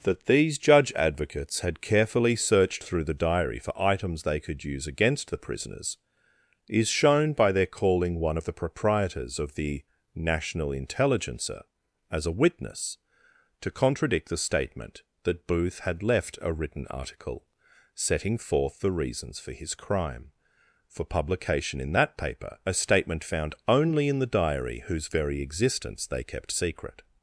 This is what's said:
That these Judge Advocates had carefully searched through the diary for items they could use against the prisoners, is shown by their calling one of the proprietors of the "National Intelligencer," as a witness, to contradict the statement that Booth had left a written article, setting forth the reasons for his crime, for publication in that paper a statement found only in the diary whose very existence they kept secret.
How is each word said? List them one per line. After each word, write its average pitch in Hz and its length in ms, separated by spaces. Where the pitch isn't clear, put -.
That - 220
these 147 320
Judge 147 380
Advocates 76 640
had 85 220
carefully 117 540
searched 98 480
through 85 200
the 76 100
diary 80 460
for - 220
items 95 420
they 76 160
could 76 240
use 69 240
against 110 420
the - 80
prisoners, - 600
is 110 200
shown 151 460
by 107 180
their 95 140
calling 90 540
one 80 180
of 82 100
the 87 80
proprietors 87 840
of 73 160
the 73 280
"National 80 560
Intelligencer," 69 920
as 80 160
a 85 40
witness, - 680
to - 100
contradict 131 580
the 85 80
statement - 680
that 85 220
Booth 87 340
had 87 200
left 107 400
a 85 120
written 76 380
article, - 540
setting 95 440
forth 69 420
the 95 140
reasons 62 480
for - 100
his - 240
crime, 71 560
for - 180
publication 76 760
in 67 100
that 123 260
paper - 480
a 95 80
statement 87 520
found 78 280
only 147 400
in 139 120
the 127 140
diary 65 540
whose 80 220
very 71 320
existence 78 680
they 64 160
kept - 300
secret. - 500